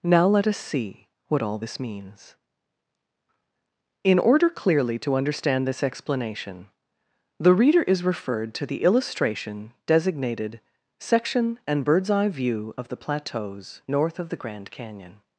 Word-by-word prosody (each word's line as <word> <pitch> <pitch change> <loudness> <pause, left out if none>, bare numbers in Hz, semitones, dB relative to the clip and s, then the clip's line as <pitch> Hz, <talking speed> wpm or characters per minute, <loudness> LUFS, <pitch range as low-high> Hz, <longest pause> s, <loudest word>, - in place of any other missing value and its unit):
Now 175 0 +6
let 205 +1 +4
us 210 - +1
see 105 -8 -6 0.2
what 150 -4 0
all 105 0 -4
this 115 +1 -8
means. 100 -5 -11 1.7
In 185 -1 +6
order 300 - +6
clearly 145 - +1
to 140 0 -1
understand 135 -1 0
this 130 +2 -4
explanation 110 -8 -5 0.7
the 180 +2 +8
reader 295 - +6
is 190 -5 +1
referred 125 -11 -3
to 145 - -4
the - - -6
illustration 110 - 0
designated 130 - 0 0.4
"Section 230 0 0
and 145 -2 -1
Bird's 180 +7 +3
Eye 205 0 +2
View 120 - -4
of 125 -1 -9
the 125 - -7
Plateaus 110 -10 -7
North 150 +5 -1
of 170 -2 -6
the - - -6
Grand 105 -4 -10
Canyon." 105 -4 -14
140 Hz, 140 wpm, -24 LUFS, 110-180 Hz, 1.7 s, the